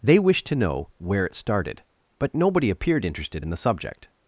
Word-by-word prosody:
They 155 Hz, +5 st, +8 dB
wished 190 Hz, -2 st, +4 dB
to 150 Hz, -, -1 dB
know 110 Hz, -, -1 dB
where 95 Hz, +2 st, 0 dB
it -, -, -7 dB
started, -, -, -3 dB, 0.3 s
but 140 Hz, -, -2 dB
nobody 180 Hz, +3 st, +3 dB
appeared 165 Hz, -, 0 dB
interested 75 Hz, -1 st, -6 dB
in 80 Hz, -, -7 dB
the 85 Hz, -, -4 dB
subject. -, -, -3 dB
130 Hz, 195 wpm, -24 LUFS, -, 0.3 s, They